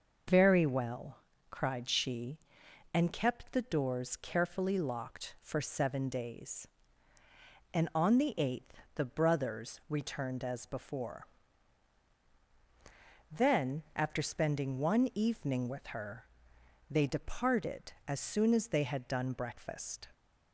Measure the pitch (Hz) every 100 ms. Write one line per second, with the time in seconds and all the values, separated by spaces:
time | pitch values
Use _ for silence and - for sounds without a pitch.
0 | _ _ - 180 196 185 156 131 120 127
1 | 139 - _ _ _ - 135 127 123 -
2 | - 120 120 151 _ - - - - 170
3 | 170 - 233 240 - 254 233 156 135 123
4 | 127 - - 175 175 - 190 196 147 120
5 | 120 - - - - 151 - - 139 135
6 | 135 127 120 - - - - _ _ _
7 | _ _ - - - - _ 175 - -
8 | 180 247 294 - 139 127 - - - -
9 | 127 156 160 165 127 110 117 - _ 151
10 | 139 - 131 127 127 123 - 135 - 139
11 | 120 - - _ _ _ _ _ _ _
12 | _ _ _ _ _ _ _ _ - -
13 | - - _ 156 262 220 131 147 - -
14 | 151 - - - 156 147 139 131 156 226
15 | 254 202 220 226 143 127 123 135 - 120
16 | 104 117 - _ - - - _ _ 143
17 | 143 147 - - 254 240 - - - -
18 | - 143 - 208 220 233 - 147 131 135
19 | 123 127 131 123 120 - - - - -
20 | - - _ _ _